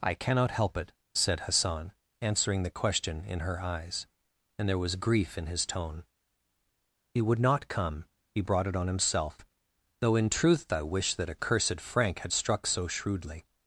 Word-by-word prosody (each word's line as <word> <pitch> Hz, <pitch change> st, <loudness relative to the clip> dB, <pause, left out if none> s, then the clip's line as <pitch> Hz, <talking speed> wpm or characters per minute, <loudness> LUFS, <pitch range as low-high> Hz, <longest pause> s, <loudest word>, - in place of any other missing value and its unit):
"I -, -, +1 dB
cannot 125 Hz, -1 st, +2 dB
help 110 Hz, -5 st, 0 dB
it," -, -, -6 dB, 0.2 s
said -, -, +3 dB
Hassan, 80 Hz, +4 st, +2 dB, 0.3 s
answering 105 Hz, -3 st, +2 dB
the 90 Hz, -, -4 dB
question 80 Hz, +1 st, -1 dB
in 90 Hz, -4 st, -6 dB
her 90 Hz, +1 st, -4 dB
eyes, 90 Hz, 0 st, -5 dB, 0.5 s
and 105 Hz, -, -2 dB
there 95 Hz, -1 st, +2 dB
was 90 Hz, 0 st, -1 dB
grief 100 Hz, -3 st, +1 dB
in 85 Hz, -, -5 dB
his 85 Hz, +1 st, 0 dB
tone. 85 Hz, -2 st, -6 dB, 1.1 s
"He 120 Hz, -, +2 dB
would 115 Hz, +1 st, +2 dB
not 130 Hz, +3 st, +3 dB
come, 80 Hz, 0 st, -4 dB, 0.3 s
he 105 Hz, -, 0 dB
brought 95 Hz, 0 st, +1 dB
it 95 Hz, -, -3 dB
on 90 Hz, -1 st, -1 dB
himself; 90 Hz, -5 st, 0 dB, 0.5 s
though 115 Hz, -2 st, +4 dB
in 110 Hz, -1 st, +3 dB
truth 165 Hz, +5 st, +4 dB
I 80 Hz, -, 0 dB
wish 90 Hz, +5 st, 0 dB
that -, -, -4 dB
accursed -, -, +1 dB
Frank -, -, 0 dB
had -, -, -5 dB
struck -, -, +1 dB
so 90 Hz, -1 st, +1 dB
shrewdly. 85 Hz, -4 st, -5 dB
95 Hz, 175 wpm, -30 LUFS, 85-105 Hz, 1.1 s, though